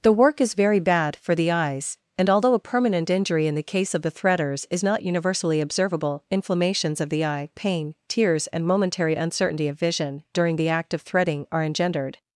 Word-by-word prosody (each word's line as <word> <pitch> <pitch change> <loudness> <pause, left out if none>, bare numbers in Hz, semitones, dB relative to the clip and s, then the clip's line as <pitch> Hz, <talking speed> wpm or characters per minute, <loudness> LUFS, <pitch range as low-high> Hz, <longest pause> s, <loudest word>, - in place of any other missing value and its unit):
The 225 - +8
work 270 +7 +5
is 245 -4 +2
very 205 0 +4
bad 170 -5 +2
for 175 - -1
the 170 0 +1
eyes, 150 -4 -2 0.2
and 185 +1 +2
although 210 +6 +5
a 220 - -4
permanent 210 -9 +1
injury 180 -4 +1
in 155 - 0
the 150 0 -5
case 190 0 0
of 175 - -1
the 165 - -2
threaders 155 -5 0
is 175 +3 -2
not 205 +3 +1
universally 175 -3 0
observable, 150 -2 -2
inflammations 185 -3 0
of 155 -3 -3
the 155 0 -1
eye, 145 -1 -3
pain, 165 -7 -3 0.2
tears, 170 -9 +2
and 165 0 -4
momentary 180 -3 +1
uncertainty 160 -1 -1
of 145 0 -6
vision 155 -4 -2
during 170 -3 +2
the 160 0 0
act 165 +1 -1
of 160 - -8
threading 165 -6 0
are 160 0 0
engendered. 155 -3 -2
170 Hz, 200 wpm, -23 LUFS, 155-190 Hz, 0.2 s, The